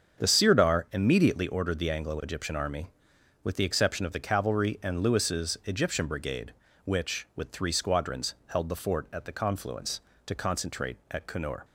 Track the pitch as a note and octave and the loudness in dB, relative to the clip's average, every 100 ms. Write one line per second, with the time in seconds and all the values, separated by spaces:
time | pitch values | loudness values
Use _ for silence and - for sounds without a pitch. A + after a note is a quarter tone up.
0 | _ _ G#2+ - G#3+ D3+ E2+ E2+ - G2 | _ _ 2 6 6 8 8 4 0 2
1 | G#2 F#3+ C#3+ - F2+ F#2 E2+ D#2+ E2 D#2 | 6 6 6 4 -2 0 -2 0 0 -2
2 | D#2 D2+ D2 D#2+ - D#2 D2 C#2+ F2 _ | -4 -6 -6 -6 -4 -4 -4 -6 -10 _
3 | _ _ _ _ G#2+ - F#2+ - G2+ - | _ _ _ _ -4 0 0 2 2 2
4 | F2+ D#2+ - G#2 G2+ G#2+ G#2 - G2 F2 | -4 -4 0 0 2 2 0 -2 -4 0
5 | A2 A2+ - E2+ E2 - - F#2+ E3+ - | 2 2 2 -2 -4 -6 -6 -2 -2 -2
6 | D#2+ D2+ C2+ B1+ A1+ - _ _ - F#2 | -2 -4 -4 -6 -8 -18 _ _ -2 -2
7 | E2+ - - - D#2+ - F#2 D#2+ - F2+ | 0 -6 -8 -10 -10 -4 -2 -2 2 2
8 | D2+ C2 - - - F2+ E2 F2 G2+ E2 | 2 -6 -6 -8 -4 -4 -2 -4 -2 -2
9 | C#2+ E2+ F2+ E2+ G#2+ G2 - A1+ - - | -4 -10 -10 -4 -2 -2 -6 -8 -6 -8
10 | _ _ - G2+ F#2 F2+ E2 - C2 B1 | _ _ -10 -4 -2 -2 -4 -6 -6 -8
11 | _ - - F2+ D2+ G1+ - | _ -10 -6 -6 -4 -6 -10